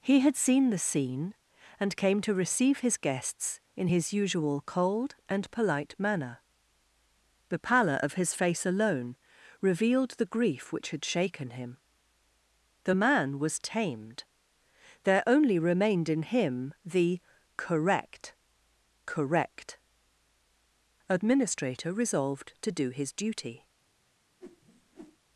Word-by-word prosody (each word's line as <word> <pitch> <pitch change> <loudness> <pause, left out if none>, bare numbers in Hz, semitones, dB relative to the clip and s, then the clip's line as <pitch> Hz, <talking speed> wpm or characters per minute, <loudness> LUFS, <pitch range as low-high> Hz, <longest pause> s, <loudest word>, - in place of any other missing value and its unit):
He 270 +1 +6
had 290 0 +5
seen 260 -1 +5
the 190 -5 -1
scene, 145 - -1 0.4
and 200 -3 -1
came 195 +1 +2
to 210 +1 0
receive 255 +9 +2
his 245 -3 +2
guests 135 -5 -3
in 185 - -2
his 175 +1 +1
usual 175 -8 0
cold 200 - -1
and 195 0 -3
polite 185 -11 -1
manner. 190 - -2 1.1
The 175 - -3
pallor 235 - +4
of 145 +1 -2
his 180 -3 0
face 175 -3 +1
alone 180 - 0 0.4
revealed 225 +7 +2
the 230 - -3
grief 220 - -1
which - - -6
had 155 -2 -7
shaken 175 -8 -2
him. 125 0 -12 1.1
The 185 - +2
man 185 - +3
was 155 +2 -1
tamed; 120 - -5 0.8
there 195 0 +5
only 245 - +6
remained 175 0 +2
in 160 0 0
him 145 - -1
the 175 0 +1 0.3
correct 170 +3 -1 0.7
correct 485 0 -2 1.3
administrator 185 - +1
resolved 145 - -2
to 220 - -2
do 145 -9 -2
his 135 +1 -6
duty. 200 - -6
185 Hz, 115 wpm, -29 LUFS, 145-220 Hz, 1.3 s, He